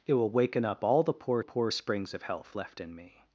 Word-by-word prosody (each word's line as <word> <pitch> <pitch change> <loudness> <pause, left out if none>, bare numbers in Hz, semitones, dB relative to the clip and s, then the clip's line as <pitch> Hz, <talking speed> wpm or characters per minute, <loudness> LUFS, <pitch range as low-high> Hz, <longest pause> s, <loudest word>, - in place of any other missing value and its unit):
It 150 - +3
will 115 -4 +4
waken 125 +1 +2
up 105 -2 -3
all 155 +3 +6
the 160 -1 +1
poor 120 -5 -1
poor 115 -1 -2
springs 100 -3 -2
of - - -9
health - - -8
left - - -9
in 85 - -11
me." 85 +1 -20
115 Hz, 250 wpm, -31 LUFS, 100-125 Hz, -, all